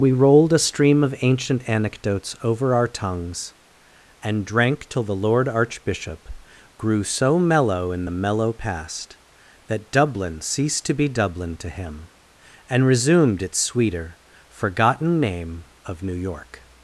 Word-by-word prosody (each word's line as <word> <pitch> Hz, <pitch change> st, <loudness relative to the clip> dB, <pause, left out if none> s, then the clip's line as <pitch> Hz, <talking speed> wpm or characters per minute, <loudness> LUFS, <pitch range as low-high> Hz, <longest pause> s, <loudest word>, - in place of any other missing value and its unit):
We 135 Hz, -1 st, +5 dB
rolled 140 Hz, +5 st, +7 dB
a 165 Hz, -, +6 dB
stream 145 Hz, -1 st, +4 dB
of 135 Hz, -2 st, 0 dB
ancient 130 Hz, -1 st, 0 dB
anecdotes 105 Hz, -2 st, -3 dB
over 120 Hz, +3 st, 0 dB
our 120 Hz, 0 st, +3 dB
tongues 90 Hz, -6 st, -7 dB, 0.7 s
and 105 Hz, -1 st, -3 dB
drank 120 Hz, +8 st, 0 dB
till 125 Hz, -, -2 dB
the 105 Hz, -2 st, -5 dB
Lord 110 Hz, +7 st, +1 dB
Archbishop 115 Hz, -2 st, -4 dB, 0.5 s
grew 110 Hz, -1 st, 0 dB
so 130 Hz, -, +2 dB
mellow 135 Hz, -, +2 dB
in 90 Hz, 0 st, -5 dB
the 90 Hz, -, -6 dB
mellow 105 Hz, +5 st, -1 dB
past 85 Hz, -7 st, -8 dB, 0.5 s
that 110 Hz, -1 st, -6 dB
Dublin 100 Hz, -, 0 dB
ceased 140 Hz, -, -1 dB
to 160 Hz, -, +1 dB
be 145 Hz, 0 st, 0 dB
Dublin 90 Hz, -8 st, -3 dB
to -, -, -11 dB
him, 80 Hz, -3 st, -12 dB, 0.6 s
and 130 Hz, +1 st, +3 dB
resumed 130 Hz, -, +4 dB
its 95 Hz, -, -2 dB
sweeter, 90 Hz, -9 st, -1 dB, 0.3 s
forgotten 125 Hz, -, +1 dB
name 85 Hz, -, -4 dB, 0.2 s
of 95 Hz, -4 st, -11 dB
New 95 Hz, -2 st, -6 dB
York. 90 Hz, -8 st, -10 dB
110 Hz, 145 wpm, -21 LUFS, 90-130 Hz, 0.7 s, rolled